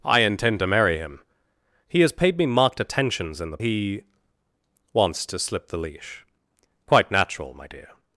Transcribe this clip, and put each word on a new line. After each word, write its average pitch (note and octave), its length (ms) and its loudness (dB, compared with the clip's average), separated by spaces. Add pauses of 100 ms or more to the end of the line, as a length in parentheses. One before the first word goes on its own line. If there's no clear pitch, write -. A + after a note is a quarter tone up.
"I A#2+ 180 4
intend G#2+ 380 0
to F#2 80 0
marry G2 300 2
him. D2+ 220 -12 (680)
He F3 140 2
has D#3+ 100 4
paid F3+ 260 0
me E3+ 80 2
marked B2+ 340 2
attentions G2 600 -4
in D#2+ 120 -8
the D#2 60 -12
he" G#2 460 -2 (880)
"Wants F#2+ 340 2
to F2+ 120 -8
slip - 320 -6
the E2+ 80 -6
leash. - 460 -12 (640)
Quite B2 240 4
natural, D#2 440 -2
my C2+ 120 -16
dear." - 220 -18 (280)